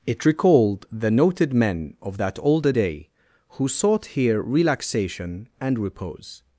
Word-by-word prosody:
It 120 Hz, +3 st, -4 dB
recalled 140 Hz, -, +4 dB
the 110 Hz, 0 st, -2 dB
noted 160 Hz, -, +2 dB
men 95 Hz, -11 st, 0 dB
of 100 Hz, +1 st, -10 dB
that 95 Hz, -2 st, -4 dB
older 145 Hz, -1 st, +2 dB
day 95 Hz, -, -2 dB, 0.4 s
who 135 Hz, -, -3 dB
sought 210 Hz, -, +1 dB
here 120 Hz, -7 st, 0 dB
relaxation 110 Hz, -, -2 dB
and 130 Hz, -2 st, -2 dB
repose. 100 Hz, -3 st, -9 dB
120 Hz, 135 wpm, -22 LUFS, 100-145 Hz, 0.4 s, recalled